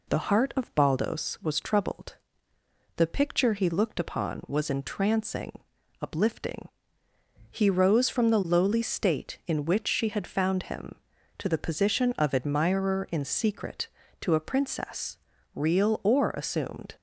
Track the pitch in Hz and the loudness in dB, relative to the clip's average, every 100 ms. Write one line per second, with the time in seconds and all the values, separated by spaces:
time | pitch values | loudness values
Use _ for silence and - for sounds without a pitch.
0 | _ 156 - 208 269 - - - 143 131 | _ -2 2 0 2 -2 -2 2 2 2
1 | - - - - 165 - - 208 190 - | -2 -4 -6 -4 -4 -4 0 0 0 -6
2 | - - _ _ _ _ _ _ _ - | -12 -18 _ _ _ _ _ _ _ 0
3 | 165 - 285 - 240 208 185 165 220 - | 2 2 0 2 0 2 0 2 0 -2
4 | - - 98 - - 143 147 139 135 - | -4 -2 -4 -4 -4 -2 0 -2 -4 -2
5 | 202 220 - 95 - - _ _ _ _ | 0 2 0 -6 -8 -12 _ _ _ _
6 | - 156 220 - - - - _ _ _ | -6 0 0 0 -8 -8 -12 _ _ _
7 | _ _ _ _ - - 202 180 185 220 | _ _ _ _ -20 0 2 4 4 4
8 | 254 - 233 220 170 175 190 226 233 - | 2 2 2 2 4 2 4 0 -2 0
9 | 190 135 - - - 151 147 202 - - | 0 0 -4 -12 -2 -2 2 0 0 -2
10 | 220 208 185 - 190 190 - - - - | -2 -2 -4 -2 0 0 -4 -8 -8 -14
11 | _ _ _ - - 156 - 156 202 - | _ _ _ -6 -2 -2 -2 0 0 2
12 | 247 - 147 131 143 143 170 196 190 190 | 0 0 0 0 0 0 0 0 0 -2
13 | - 160 143 - 220 202 - - - _ | -2 -4 -2 0 0 -2 -10 -8 -12 _
14 | _ _ - 156 - 262 277 - - - | _ _ 0 0 2 -2 0 -4 -6 -6
15 | - - _ _ _ 139 156 180 208 220 | -10 -12 _ _ _ -2 0 2 2 2
16 | 196 269 208 - - 160 135 - - - | 2 2 2 -2 -2 -2 -2 -6 -12 -16